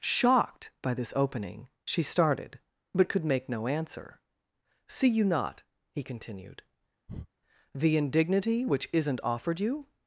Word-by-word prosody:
Shocked 250 0 +3
by 125 -2 -1
this 120 -2 -5
opening, 125 -4 -2 0.2
she 170 - 0
started, 155 -1 +1 0.3
but 185 0 +5
could 195 -3 -1
make 130 -4 0
no 115 -2 -4
answer. 155 +4 -5 0.7
"See 265 - +2
you 225 -3 +4
not," 180 -6 0 0.3
he 145 - -5
continued, 110 -7 -11 1.1
"the 155 +3 +3
indignity 190 - +2
which 140 - 0
isn't 150 -6 +1
offered 120 +9 -2
you? 275 +7 -2
155 Hz, 130 wpm, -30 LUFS, 125-190 Hz, 1.1 s, but